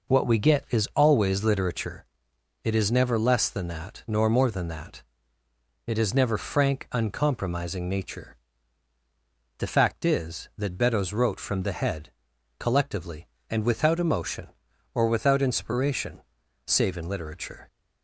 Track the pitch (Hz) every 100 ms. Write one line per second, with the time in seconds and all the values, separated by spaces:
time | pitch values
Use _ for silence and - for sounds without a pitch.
0 | _ 131 123 113 110 147 - 117 104 -
1 | 151 131 95 98 110 101 92 - - -
2 | _ _ _ _ _ _ 110 110 104 123
3 | 127 117 117 123 - - 87 82 80 -
4 | - 107 110 117 131 98 85 78 78 -
5 | _ _ _ _ _ _ _ _ - 110
6 | 104 127 123 107 - 147 139 135 - 120
7 | 110 - 147 135 92 85 87 90 90 98
8 | - - - - _ _ _ _ _ _
9 | _ _ _ _ _ _ 95 139 104 -
10 | 170 127 80 - - - 101 92 120 113
11 | 92 104 123 - - 95 92 92 127 80
12 | 76 _ _ _ _ _ - 135 139 95
13 | 82 80 - _ _ 113 107 117 156 165
14 | 170 101 82 - 85 _ _ _ _ 123
15 | 113 113 143 139 131 - - 123 143 135
16 | - 80 _ _ _ _ - - 107 85
17 | 85 95 78 78 - - - _ _ _